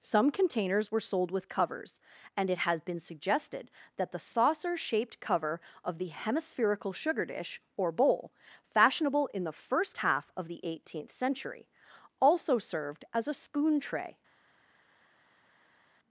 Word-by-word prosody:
Some 230 +7 +4
containers 215 - +1
were 225 - +2
sold 185 -4 -1
with 190 0 -3
covers, - - -2 0.4
and 195 -2 +1
it 180 -1 +1
has 170 -2 +2
been 175 +2 -5
suggested 170 - -2 0.3
that - - -2
the - - -6
saucer 310 +9 +2
shaped 230 -8 -1
cover 160 0 0 0.2
of 180 -1 -4
the 185 - -3
hemispherical 215 - -1
sugar 315 +11 -1
dish - - -7 0.2
or 180 -4 +1
bowl, 255 - +3 0.4
fashionable 290 -2 +6
in 195 -3 -5
the 160 - -3
first 265 - -1
half - - +2
of 185 -3 -6
the 170 0 -9
eighteenth 165 -2 -7
century, 265 +1 -4 0.5
also 290 -1 +6
served 150 -7 -5
as 230 +2 0
a 300 - 0
spoon 300 +2 +1
tray. 275 - -6
215 Hz, 140 wpm, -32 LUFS, 175-285 Hz, 0.5 s, fashionable